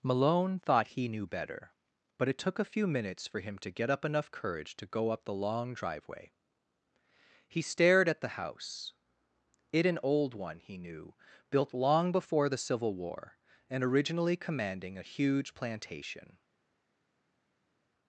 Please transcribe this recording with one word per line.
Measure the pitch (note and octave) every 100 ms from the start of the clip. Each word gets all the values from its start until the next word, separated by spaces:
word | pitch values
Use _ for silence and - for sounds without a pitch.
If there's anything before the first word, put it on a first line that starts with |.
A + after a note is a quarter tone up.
Malone | B2 B2+ C#3 F3 F#3 F#3
thought | - B2 A2 -
he | A#2+
knew | A2 F#2+
better, | F2+ D2 C#2 - _ _ _ _ -
but | B2+
it | C3
took | F#3+ -
a |
few | - A3 G3+
minutes | C3+ G#2 F2+ -
for | G#2+
him | G2+ G2+
to | G#2
get | F2+ A#2
up | C#3
enough | D3+ D3+ D3
courage | - G2+ E2 -
to | - F#2
go | A2+ A2+
up | A2+
the | -
long | G2 G2+ A#2 A#2+
driveway. | B2 F#2 D2+ - - - _ _ _ _ _ _ _ _ _ _ _ _
He | E3+
stared | - - F3 F#3 F3
at | D3+
the | A#2 -
house. | E2 - - - - _ _ _ _ _ _ _ _
It | D#3
an | F3 E3+
old | C3+ D3 C#3
one, | A2+ F2 E2
he | - F#2+
knew, | F2 D#2+ E2 _ - - _
built | C#3 B2+
long | B2+ C3 D#3 F3+
before | F3+ - D#3 C#3+
the | C3
Civil | - A#2+ A2+
War | F#2 F2 - - _ _ _ _
and | C3
originally | B2+ C3+ C#3+ E3+ E3+
commanding | F3 - D3 G2+ F#2+ F#2 F#2+
a | -
huge | - C#3 C#3 C3+
plantation. | - A#2+ A2 - D#2 - - - - _ _ _ _ _ _ _ _ _ _ _ _ _ _ _ _